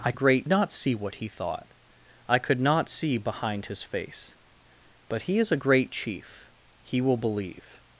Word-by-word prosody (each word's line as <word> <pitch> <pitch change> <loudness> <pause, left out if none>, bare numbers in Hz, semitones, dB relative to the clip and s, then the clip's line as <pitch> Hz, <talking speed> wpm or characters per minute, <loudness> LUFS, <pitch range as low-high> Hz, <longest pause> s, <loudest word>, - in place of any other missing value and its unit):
I 120 - +2
great 130 +1 +3
not 190 0 +3
see 130 -3 +3
what 100 -2 -7
he 110 - -7
thought. - - -7 0.6
I 125 +1 +6
could 130 0 0
not 150 +4 +3
see 145 -6 +2
behind 105 -1 -4
his 100 -2 -4
face. - - -7 0.7
But 115 -1 -4
he 195 +5 0
is 225 -4 +2
a 160 - +4
great 135 -2 +3
chief. - - -7 0.4
He 125 - -2
will 130 -1 +3
believe." 105 -6 -6
125 Hz, 175 wpm, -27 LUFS, 110-140 Hz, 0.7 s, I